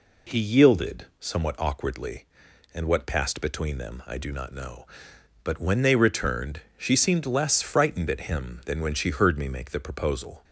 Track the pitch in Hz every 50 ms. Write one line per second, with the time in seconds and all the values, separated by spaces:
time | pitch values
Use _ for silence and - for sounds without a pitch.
0 | _ _ _ _ _ - - 117 107 104 113 131 143 135 113 85 - - - -
1 | - - _ _ - - - 85 80 76 - - 80 76 71 - - 67 64 -
2 | 64 62 55 - _ _ _ _ - - - _ _ _ - 82 82 80 85 80
3 | - - - 76 69 - - - - 76 - - 82 76 71 64 60 57 58 62
4 | - - 60 65 71 71 69 67 64 - 67 69 65 65 60 60 - - - -
5 | - - - - _ _ _ _ _ 82 80 - 85 87 101 117 131 135 135 117
6 | 113 110 - - - 71 64 60 65 71 67 - - _ _ _ - - - -
7 | - 185 180 170 143 135 123 139 151 143 - - - - - 143 156 151 - -
8 | 85 80 78 - - - 85 71 65 62 60 60 - - 73 80 80 78 76 -
9 | - 90 78 - 107 90 76 71 71 67 65 62 60 - - 73 - - 71 -
10 | - 76 69 65 64 - - - _ _